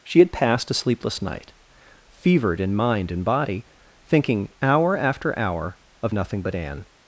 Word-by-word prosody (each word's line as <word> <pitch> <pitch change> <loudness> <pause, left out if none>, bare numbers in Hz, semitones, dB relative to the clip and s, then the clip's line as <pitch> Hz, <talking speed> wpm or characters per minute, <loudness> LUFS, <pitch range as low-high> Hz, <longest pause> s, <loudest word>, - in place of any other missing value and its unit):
She 170 - +3
had 175 0 +9
passed 115 +1 +1
a - - 0
sleepless 120 -2 -1
night; - - -8 0.5
fevered 175 - +2
in 95 +1 -1
mind 105 -5 0
and 90 +1 -4
body; - - -1 0.4
thinking, 130 -10 +2
hour 155 +8 +4
after 135 -4 -1
hour, 90 -5 -3 0.2
of 115 -2 -2
nothing 100 0 -3
but 95 +1 -4
Anne. 70 -6 -8
110 Hz, 160 wpm, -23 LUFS, 95-135 Hz, 0.5 s, had